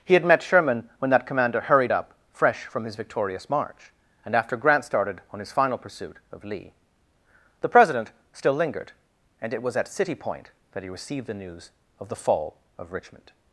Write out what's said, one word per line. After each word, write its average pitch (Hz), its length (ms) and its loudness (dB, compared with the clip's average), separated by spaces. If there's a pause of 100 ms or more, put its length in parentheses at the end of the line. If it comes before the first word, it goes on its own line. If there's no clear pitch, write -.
He 185 120 4
had 170 100 4
met 165 160 6
Sherman 135 480 2 (100)
when 135 120 0
that 127 160 4
commander 120 340 0
hurried 127 320 2
up 92 220 -2 (180)
fresh - 360 0
from 113 180 -8
his 110 100 -10
victorious 101 540 -6
march, - 440 -6 (320)
and 107 80 -4
after 117 220 0
Grant 143 300 2
started 98 360 -2 (100)
on 101 100 -12
his 98 100 -12
final 135 260 0
pursuit 92 420 -14 (120)
of 98 140 -16
Lee 92 280 -10 (880)
the - 100 -4
President 156 440 4 (180)
still - 220 -2
lingered; 151 400 -4 (480)
and 113 120 -8
it 113 80 -6
was 123 140 -6
at - 140 -2
City 170 260 -4
Point 73 360 -12 (200)
that 95 120 -10
he 92 60 -12
received 113 380 -10
the 113 60 -10
news 90 380 -14 (280)
of 101 80 -14
the 110 80 -8
fall 80 460 -2 (160)
of 87 160 -16
Richmond. - 400 -14 (200)